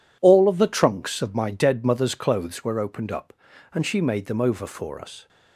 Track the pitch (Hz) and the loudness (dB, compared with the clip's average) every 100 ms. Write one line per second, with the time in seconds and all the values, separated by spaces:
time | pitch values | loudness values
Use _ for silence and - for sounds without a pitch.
0 | _ _ 185 190 196 180 208 - 139 98 | _ _ 8 8 6 2 0 4 2 2
1 | - - 104 110 110 104 143 123 123 120 | -10 -8 -6 -4 -4 0 0 2 -2 -2
2 | 127 - - 107 85 - 117 113 104 - | -2 -4 -4 -2 -6 -8 -6 -6 -6 -8
3 | 107 80 _ _ _ - _ 165 156 208 | -8 -8 _ _ _ -20 _ -6 -2 -2
4 | 151 104 101 110 123 104 98 - 82 71 | -2 -2 -4 -2 -2 -2 -8 -10 -10 -10
5 | - - _ _ _ | -16 -20 _ _ _